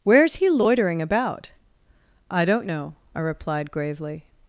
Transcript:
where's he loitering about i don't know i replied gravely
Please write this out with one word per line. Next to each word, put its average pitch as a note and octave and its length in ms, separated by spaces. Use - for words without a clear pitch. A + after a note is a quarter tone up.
where's C#4 340
he F#4+ 120
loitering A3 520
about G3+ 500
i F3 160
don't G#3 200
know D#3 300
i D#3+ 80
replied D#3 520
gravely D3+ 520